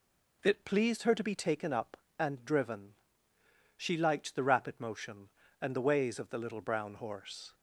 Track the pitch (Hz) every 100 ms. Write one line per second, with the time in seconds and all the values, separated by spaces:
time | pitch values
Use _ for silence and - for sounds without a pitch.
0 | _ _ _ _ 196 - - 202 233 220
1 | 240 226 214 196 185 156 170 120 - -
2 | _ - 156 135 120 151 117 104 101 _
3 | _ _ _ _ _ _ _ _ - 165
4 | 160 147 - - 131 123 - - 117 104
5 | - 101 98 _ _ _ 139 127 127 143
6 | 127 104 107 120 117 110 92 110 104 101
7 | 113 101 - - - _